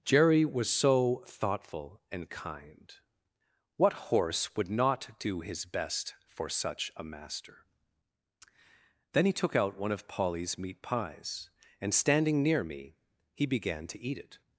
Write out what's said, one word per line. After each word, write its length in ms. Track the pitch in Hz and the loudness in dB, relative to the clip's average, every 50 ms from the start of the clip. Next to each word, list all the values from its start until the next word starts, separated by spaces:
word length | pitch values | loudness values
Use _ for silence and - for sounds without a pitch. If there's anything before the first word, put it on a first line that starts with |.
| _ | _
Jerry 420 | - 135 143 160 165 160 156 156 | 6 6 6 8 8 6 6 4
was 240 | 143 139 127 113 - | 4 2 -2 -2 0
so 540 | - - - 139 135 127 127 123 123 123 - | 0 4 6 6 6 6 4 2 0 -2 -4
thoughtful 720 | - - - - 101 98 104 - - - 78 73 73 92 - _ _ | -18 -6 -2 0 0 0 -2 -4 -10 -10 -10 -10 -10 -14 -20 _ _
and 180 | - 90 82 - | -8 -8 -8 -8
kind 640 | - - - 87 76 76 73 73 - - - - - - _ _ _ _ _ _ _ _ _ _ _ _ _ _ _ - | -12 -10 -8 -10 -10 -10 -14 -18 -20 -20 -20 -20 -20 -20 _ _ _ _ _ _ _ _ _ _ _ _ _ _ _ 4
what 300 | 170 202 - - - - | 4 4 4 0 -4 2
horse 440 | 120 107 87 82 80 - - - _ | 2 2 2 2 -2 -4 -4 -4 _
would 140 | - 98 87 | -4 -2 -2
not 500 | 104 113 127 135 135 - - - 113 _ | 0 2 2 2 2 -2 -6 -16 -14 _
do 220 | - 107 95 87 | -4 -4 -4 -4
his 240 | 82 95 90 - - | -6 -8 -8 -10 -10
best 480 | 92 - 92 80 78 - - - - - _ _ | -6 -4 -4 -4 -4 -4 -8 -8 -10 -14 _ _
for 200 | _ _ - 80 76 | _ _ -8 -6 -4
such 420 | - - - 80 73 - - - _ | -4 -4 -4 -4 -6 -6 -10 -10 _
a 60 | - 80 | -12 -12
master? 600 | 80 78 76 76 76 - - - - - - _ _ _ _ _ _ _ _ _ _ _ _ _ _ _ _ - _ _ _ _ _ - _ _ _ _ _ _ _ - | -10 -12 -12 -12 -12 -12 -12 -12 -14 -20 -20 _ _ _ _ _ _ _ _ _ _ _ _ _ _ _ _ -20 _ _ _ _ _ -20 _ _ _ _ _ _ _ 2
Then 100 | 139 175 | 4 4
he 80 | 196 | 4
took 240 | 185 - - 170 - | 2 2 -2 2 4
out 220 | 127 104 98 98 | 4 2 2 0
one 160 | 98 98 104 107 | -4 -2 -2 -2
of 120 | 101 - | -4 -6
Polly's 520 | - - - 98 90 85 85 87 85 - | -10 -2 0 0 0 0 -2 -4 -6 -6
meat 240 | - 92 92 95 _ | -8 -8 -10 -10 _
pies, 680 | - - 123 120 104 78 78 - - - - - - _ _ _ _ - _ _ | -6 -4 -4 -4 -4 -6 -10 -12 -12 -12 -12 -12 -14 _ _ _ _ -20 _ _
and 140 | - 101 - | -4 0 0
standing 500 | - - - 143 151 156 156 151 143 139 | 2 2 4 4 4 4 2 2 2 2
near 180 | 156 160 135 | 2 2 0
me, 340 | 90 80 - 69 67 69 _ _ _ _ _ _ _ _ _ | -2 -4 -8 -10 -12 -16 _ _ _ _ _ _ _ _ _
he 120 | - 143 | -2 0
began 420 | 135 131 113 - 98 82 76 82 | 0 0 -2 0 -2 -4 -4 -8
to 120 | 80 - - | -10 -12 -8
eat 160 | - 123 139 | -8 -8 -8
it. 220 | 87 - _ - _ _ _ _ | -8 -10 _ -20 _ _ _ _